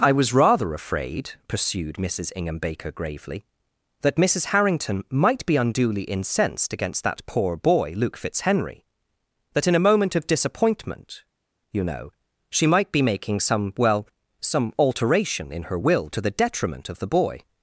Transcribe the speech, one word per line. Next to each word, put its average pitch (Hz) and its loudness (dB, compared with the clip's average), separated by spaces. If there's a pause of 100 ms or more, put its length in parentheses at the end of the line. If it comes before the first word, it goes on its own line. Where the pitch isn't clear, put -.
"I 139 6
was 135 4
rather 139 6
afraid," 73 -6 (140)
pursued 85 -4
Missus 92 -4
Ingham 82 -4
Baker 80 -4
gravely, 76 -8 (560)
"that 143 2
Missus 180 2
Harrington 190 0
might 190 0
be 160 2
unduly 117 0
incensed - -2
against 98 -6
that - -4
poor 92 0
boy, 95 2
Luke 110 -2
FitzHenry; 139 -2 (720)
that 151 0
in 180 4
a 175 4
moment 208 4
of 165 0
disappointment, - -2 (500)
you 95 0
know, 67 -6 (380)
she - 2
might 185 4
be 147 2
making 104 0
some 104 0
well, 107 2 (320)
some 123 -2
alteration 131 0
in 85 -6
her 87 -4
will 98 2
to - -4
the 101 -2
detriment 92 -4
of 87 -8
the 98 -4
boy." 87 0 (180)